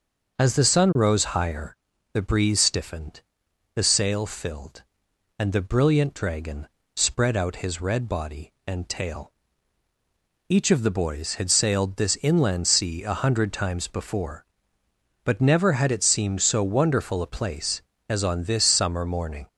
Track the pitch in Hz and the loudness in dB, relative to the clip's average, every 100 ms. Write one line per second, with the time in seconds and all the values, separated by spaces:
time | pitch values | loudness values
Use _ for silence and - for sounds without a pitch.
0 | _ _ _ - 131 - 131 175 190 143 | _ _ _ 2 2 4 4 6 4 6
1 | 107 107 - 87 87 76 - - _ _ | 4 4 0 -2 -2 -4 -10 -14 _ _
2 | _ 110 95 110 107 104 - 98 - 82 | _ -6 0 2 2 4 2 0 -6 -10
3 | 78 - _ _ _ _ _ - - - | -12 -16 _ _ _ _ _ -2 0 2
4 | 101 104 107 - 87 76 71 - _ _ | 0 -2 -6 -8 -8 -10 -14 -20 _ _
5 | _ _ _ - 104 101 92 120 151 147 | _ _ _ -4 0 0 0 2 4 4
6 | 143 - 95 78 80 73 73 _ _ - | 0 -2 -4 -4 -8 -10 -12 _ _ -4
7 | - - 123 107 90 - 92 85 90 120 | -2 2 2 2 -2 -4 -6 -4 -2 -2
8 | 117 90 78 73 78 _ - 90 90 - | -2 -4 -6 -10 -16 _ -8 -6 -6 -6
9 | 90 73 - _ _ _ _ _ _ _ | -6 -8 -14 _ _ _ _ _ _ _
10 | _ _ _ _ _ 196 - 160 110 92 | _ _ _ _ _ 2 4 2 2 0
11 | 82 73 78 - 92 - 110 98 98 95 | -4 -4 -8 -6 0 2 2 0 0 -2
12 | 101 - 139 170 120 90 85 - 90 82 | -2 0 2 4 2 2 2 0 0 -6
13 | 110 - 131 113 107 - 95 90 - - | -4 0 0 2 0 -2 -4 -4 -6 -8
14 | - 107 82 76 _ _ _ _ _ _ | -6 -6 -6 -10 _ _ _ _ _ _
15 | _ _ - 113 131 165 196 131 131 113 | _ _ -4 2 4 4 2 2 0 2
16 | - - 101 98 - 117 98 113 160 131 | 0 2 0 0 0 2 2 2 2 2
17 | - 92 85 - 107 76 - - _ _ | -2 -4 -4 -6 -6 -6 -6 -8 _ _
18 | - 107 98 87 87 113 - - 90 85 | -4 -2 0 -2 -2 0 2 2 0 -2
19 | 87 87 82 73 69 | -2 -4 -6 -10 -14